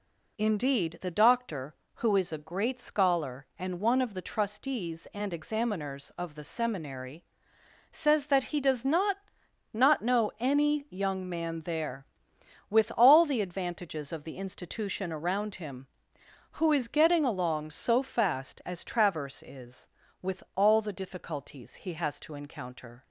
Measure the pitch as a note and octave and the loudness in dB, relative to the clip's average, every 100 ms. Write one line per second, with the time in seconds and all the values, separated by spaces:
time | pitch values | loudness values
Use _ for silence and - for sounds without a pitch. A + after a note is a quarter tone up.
0 | _ _ _ - G#3+ G#3 B3+ B3+ E3 E3+ | _ _ _ -2 0 2 2 2 0 -4
1 | F#3 E3+ A3+ B3 - C#3+ C#3 _ _ - | -4 4 4 4 -2 -6 -6 _ _ -2
2 | A#3 G3 F#3 D3+ D3+ F3+ A#3 C4+ - - | 2 2 2 -6 -6 -2 -2 -4 -6 2
3 | F#3 F3 C#3+ B2+ - - F#3 F3+ G#3+ C4 | 2 2 -2 -8 -14 -8 -6 0 2 2
4 | B3 F#3+ - - G3+ - C4+ B3+ E3+ E3 | 0 -4 -6 -2 -2 -2 -6 -4 -4 -6
5 | - G3+ G#3 E3+ - A3 A#3 F#3 D3 C#3 | -10 -6 -4 -6 -4 -2 0 -2 -4 -8
6 | - - F3 D3+ D3 - A#3 G3+ D3 C3 | -10 -8 -6 -6 -8 -2 -2 -2 -6 -8
7 | B2+ D#3 _ _ _ _ _ _ _ - | -8 -12 _ _ _ _ _ _ _ -2
8 | D4 D4+ C4 C4+ A#3 D4+ C4+ B3+ C4 D#4+ | 2 2 4 0 2 0 2 2 2 2
9 | G#4 F#4+ _ _ _ _ _ G#3+ C4 D4 | 2 -2 _ _ _ _ _ 2 4 4
10 | A3+ B3 G#3+ _ B3+ C#4+ D4 D4 C#4+ F#3 | 2 2 2 _ 0 4 4 0 -4 -2
11 | G3 F#3+ F3+ E3+ E3+ E3 D#3+ D#3+ D3+ C3+ | -2 0 -4 -2 -2 -4 -2 -2 -2 -6
12 | - _ _ _ - - _ A3 G#3+ - | -14 _ _ _ -20 -20 _ 2 2 6
13 | B3 D#4 D4+ B3+ F#3 F3+ F3+ E3+ E3+ D#3 | 8 10 6 0 0 -2 -4 -6 -6 -6
14 | C#3+ D#3+ D#3 C#3 G3 - - - G3+ - | -4 -6 -6 -6 -6 -6 -8 -4 -4 -2
15 | F3 D#3+ E3 G3 G#3+ - D#3+ B2+ C3+ _ | -4 -2 -2 -2 -4 -6 -8 -8 -14 _
16 | _ _ - - _ - D#4+ C#4+ A#3 D4 | _ _ -20 -20 _ 0 2 2 2 2
17 | D#4+ E4+ C#4+ F#3 F3 D#3 D3+ - - A#3+ | 4 4 2 2 0 0 -4 -6 2 2
18 | C4 - F#3+ C3 C3+ - - F3+ - - | 2 0 0 0 -6 -12 -8 -6 -4 2
19 | G#3 E3+ C#3 - - C#3 B2 - - _ | 2 2 -8 -10 -12 -12 -12 -14 -20 _
20 | _ _ F#3 F#3 - - G#3 A3 G#3+ F#3 | _ _ -6 -6 -8 2 4 4 0 -6
21 | F#3 F3+ - D3 - C#3+ - - F#3+ D#3+ | -8 -8 -6 -6 -6 -12 -14 -10 -8 -2
22 | D#3 - - D3 C#3+ - B2+ B2 A#2+ A#2+ | -4 -4 -10 -10 -10 -8 -10 -10 -14 -16
23 | _ | _